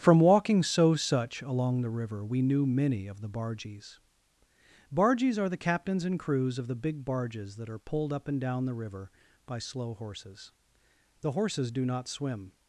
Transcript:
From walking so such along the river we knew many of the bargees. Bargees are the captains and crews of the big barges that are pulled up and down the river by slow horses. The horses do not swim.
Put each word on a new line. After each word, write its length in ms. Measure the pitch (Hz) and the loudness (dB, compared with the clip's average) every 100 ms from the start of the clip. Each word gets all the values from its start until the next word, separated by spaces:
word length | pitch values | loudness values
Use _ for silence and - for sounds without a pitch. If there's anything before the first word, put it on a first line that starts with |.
From 180 | - 160 | 10 10
walking 440 | 165 208 208 202 | 10 6 6 2
so 320 | 160 - 165 | 4 4 4
such 480 | 156 - 135 117 - | 4 2 0 -2 -8
along 380 | 135 127 127 127 | -4 -2 0 0
the 80 | 120 | -2
river 340 | 117 113 107 | -4 -6 -6
we 160 | 104 127 | -4 0
knew 240 | 131 139 | 2 2
many 400 | 139 127 143 110 | 2 2 2 -2
of 160 | 98 101 | -6 -10
the 80 | 107 | -8
bargees. 720 | 113 113 110 110 101 - - _ _ _ _ _ _ _ - _ | -6 -6 -8 -10 -14 -18 -20 _ _ _ _ _ _ _ -20 _
Bargees 460 | 139 214 254 262 214 | 2 4 4 2 0
are 100 | 190 | -2
the 100 | 180 | -2
captains 480 | 175 170 - 190 | -2 -2 0 -2
and 120 | 180 180 | -2 -4
crews 380 | - 135 131 123 | 0 0 0 -2
of 80 | |
the 80 | 123 | -6
big 320 | 123 156 151 | -4 -4 -6
barges 500 | 131 131 123 113 98 101 | -4 -4 -4 -8 -12 -12
that 120 | 110 | -12
are 80 | 110 | -12
pulled 340 | - 156 151 | -6 -4 -2
up 160 | 143 143 | -4 -4
and 140 | 139 | -4
down 240 | 131 127 | -2 -2
the 80 | 127 | -4
river 380 | 117 110 95 98 _ _ _ | -4 -8 -10 -14 _ _ _
by 140 | - 117 | -12 -10
slow 340 | - 135 117 | -8 -8 -8
horses. 600 | 107 110 98 98 98 - _ _ _ _ _ _ _ | -8 -10 -12 -16 -18 -20 _ _ _ _ _ _ _
The 140 | 156 | -4
horses 360 | 139 214 - 123 | 0 -2 -2 -2
do 140 | 123 | -2
not 240 | 127 127 123 | -2 -2 -6
swim. 460 | - 139 113 92 _ | -6 -4 -6 -10 _